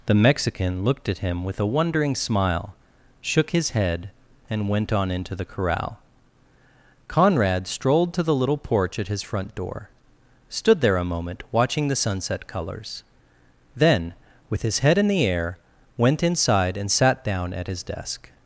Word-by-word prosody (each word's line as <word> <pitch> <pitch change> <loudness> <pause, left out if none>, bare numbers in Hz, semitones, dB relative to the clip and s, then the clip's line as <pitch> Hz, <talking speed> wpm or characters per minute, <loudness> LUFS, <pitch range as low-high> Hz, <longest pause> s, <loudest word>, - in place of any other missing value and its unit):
The 105 - +4
Mexican 105 -6 +3
looked 135 +4 -1
at 100 - -3
him 90 -2 -3
with 95 +2 -6
a 105 - +1
wondering 150 +3 +1
smile, 95 -4 -1 0.5
shook 155 -1 +1
his 170 -3 +1
head, 95 -3 -2 0.4
and 105 -2 -3
went 105 +2 -1
on 100 -4 0
into 90 0 -5
the - - -6
corral. - - -4 1.1
Conrad 105 - +3
strolled 165 - +2
to 180 -1 0
the 160 -2 +2
little 135 +3 +1
porch 95 -9 -1
at 105 -4 -4
his 100 -1 -2
front 100 +2 -6
door, 90 -3 -9 0.6
stood 225 -7 +3
there 100 -7 +4
a 90 - -2
moment 85 0 -6
watching 130 +6 +2
the 135 - 0
sunset 100 -7 -1
colors; - - -8 0.7
then, 85 0 +3 0.4
with - - -4
his 110 -3 +1
head 150 +6 +5
in 205 0 +4
the 195 -6 +3
air, 85 -1 -2 0.4
went 130 +8 +3
inside 130 - +3
and 100 0 -3
sat 130 +3 +4
down 90 -3 -3
at 90 -1 -7
his 95 -2 -6
desk. - - -8
105 Hz, 165 wpm, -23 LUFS, 95-145 Hz, 1.1 s, head